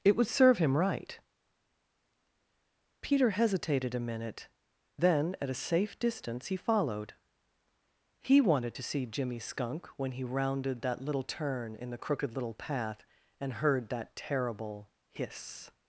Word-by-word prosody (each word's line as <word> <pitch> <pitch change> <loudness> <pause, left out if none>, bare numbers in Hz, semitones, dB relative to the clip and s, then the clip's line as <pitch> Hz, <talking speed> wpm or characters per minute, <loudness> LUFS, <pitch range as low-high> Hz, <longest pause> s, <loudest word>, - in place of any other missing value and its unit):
It 200 +1 +8
would 240 -1 +4
serve 255 -1 +8
him 150 -6 +3
right. 185 +6 0 1.8
Peter 270 -5 +4
hesitated 170 - +1
a 125 - -1
minute, 115 -2 -6 0.5
then 170 0 +3
at 140 - -3
a 130 0 -3
safe 185 +5 +1
distance 130 - -3
he 190 - -1
followed. 170 - 0 1.1
He 275 +2 +7
wanted 140 - +2
to 130 - -7
see 135 -1 -2
Jimmy 120 +1 -3
Skunk 125 +7 -5
when 135 -2 -3
he 130 +1 -5
rounded 135 -1 -1
that 125 0 -2
little 135 -1 -2
turn 125 -8 -4
in 125 +1 -9
the 120 - -6
Crooked 140 -4 -2
Little 120 -4 -4
Path 110 -4 -5 0.4
and 135 -2 -4
heard 130 -2 +1
that 120 -3 -6
terrible 110 -6 -4 0.2
hiss. - - -8
135 Hz, 145 wpm, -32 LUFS, 120-170 Hz, 1.8 s, It